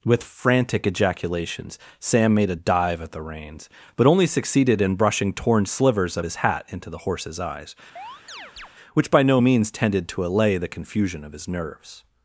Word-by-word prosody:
With 120 +1 +2
frantic 125 -4 0
ejaculations 90 -3 -3 0.2
Sam 110 -3 +3
made 105 -2 +2
a 90 - -3
dive 85 0 -1
at 80 - -13
the 80 - -11
reins, 80 -1 -14 0.3
but 120 - +5
only 175 +4 +6
succeeded 135 -7 +2
in 95 -1 +1
brushing 100 -1 +1
torn 110 -4 +1
slivers 100 -6 +1
of 85 - -4
his 85 0 -6
hat - - -1
into - - -12
the - - -12
horse's - - -7
eyes, - - -9 1.2
which 155 - +1
by 155 -4 +6
no 135 -2 +4
means 120 -3 +3
tended 100 -7 -2
to 95 - -5
allay 100 +2 +1
the 85 -1 -5
confusion 90 -8 -5
of 75 0 -16
his 75 - -12
nerves. 90 -3 -10
100 Hz, 175 wpm, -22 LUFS, 85-120 Hz, 1.2 s, only